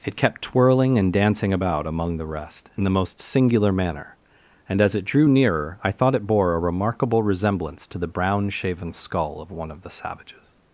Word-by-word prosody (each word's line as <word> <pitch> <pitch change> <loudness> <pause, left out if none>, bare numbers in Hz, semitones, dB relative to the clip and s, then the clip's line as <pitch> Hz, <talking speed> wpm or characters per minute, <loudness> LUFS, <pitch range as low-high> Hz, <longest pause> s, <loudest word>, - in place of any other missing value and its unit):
It - - -7
kept - - 0
twirling 130 0 +4
and 95 -4 +2
dancing 100 0 +2
about 90 -5 -1
among 85 +1 -4
the 80 - -7
rest 75 -1 -11
in - - -3
the 95 - +1
most 95 -1 -1
singular 120 -6 +3
manner, 90 -6 -4 0.5
and 95 +2 0
as 105 0 +4
it 100 -3 -3
drew 145 +8 +4
nearer 100 - +2
I 95 - +1
thought 130 +5 +2
it 105 - -3
bore 100 -4 +2
a 85 - -1
remarkable 115 +7 0
resemblance 100 -5 -2
to - - -10
the 85 - -4
brown 95 +4 -1
shaven 90 -4 -5
skull - - -4
of - - -17
one 80 -1 -9
of 75 - -17
the - - -15
savages. - - -12
95 Hz, 200 wpm, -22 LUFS, 85-110 Hz, 0.5 s, twirling